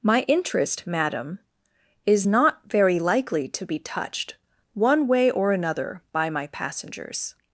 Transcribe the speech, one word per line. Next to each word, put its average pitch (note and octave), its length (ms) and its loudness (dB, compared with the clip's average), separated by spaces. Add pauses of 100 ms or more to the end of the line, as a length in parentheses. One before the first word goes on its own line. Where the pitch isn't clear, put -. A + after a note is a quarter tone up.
My A3+ 240 4
interest, C#4+ 600 0
madam, D#3 520 -4 (640)
is G3+ 220 4
not A3 420 2
very F#3 320 4
likely F3 500 0
to - 160 -8
be D#3 140 -4
touched, - 560 -8 (380)
one C4 340 2
way B3+ 220 4
or G3 220 2
another, E3+ 500 -2 (100)
by D#3+ 180 0
my D3 180 -4
passengers. - 880 -10 (180)